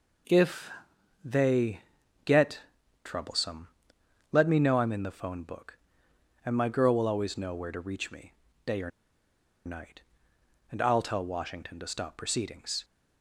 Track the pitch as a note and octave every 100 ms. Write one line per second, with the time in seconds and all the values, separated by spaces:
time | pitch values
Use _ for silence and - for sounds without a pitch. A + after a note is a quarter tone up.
0 | _ _ - F3 F3+ - - - _ _
1 | _ _ C3 C#3 C3+ B2+ A#2 F#2+ _ _
2 | _ _ - C#3+ C#3+ - - _ _ _
3 | - F2+ D#2+ - - E2 E2+ _ _ _
4 | _ _ _ D3+ D#3 D#3 C#3+ B2+ A#2 G#2
5 | F#2+ - F#2 F2+ E2 F2+ - - _ _
6 | _ _ _ _ B2 A#2+ A#2+ A#2 B2+ A#2
7 | A2 G#2 G2+ - F#2+ F2 F2 F2 F#2 F#2+
8 | - - - _ _ _ - G#2 F2 _
9 | _ _ _ _ _ _ F2 E2+ - -
10 | _ _ _ _ _ _ _ G#2 A#2 A#2+
11 | - G#2 F2+ F2 F2 F2 D#2+ E2+ E2 -
12 | E2 - - C3 G2 E2 - - - _
13 | _ _